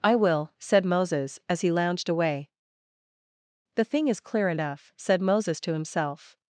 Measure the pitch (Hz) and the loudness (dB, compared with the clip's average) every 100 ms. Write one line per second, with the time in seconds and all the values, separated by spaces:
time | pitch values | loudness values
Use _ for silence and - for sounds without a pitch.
0 | 208 233 196 156 151 _ - 202 180 180 | 4 4 4 2 -2 _ 2 2 4 0
1 | 180 151 139 - - 175 180 170 175 175 | 0 -2 -4 -10 -6 -2 0 2 0 -2
2 | - 165 165 143 147 _ _ _ _ _ | -2 0 0 -2 -8 _ _ _ _ _
3 | _ _ _ _ _ _ _ - 220 294 | _ _ _ _ _ _ _ -4 0 0
4 | 302 202 - 220 190 160 151 143 _ - | 0 -2 -2 -2 0 -2 -4 -6 _ -12
5 | - 185 190 208 208 156 - 160 156 170 | -2 0 2 0 0 -4 -4 -4 -4 -4
6 | 147 143 - _ _ | -4 -6 -16 _ _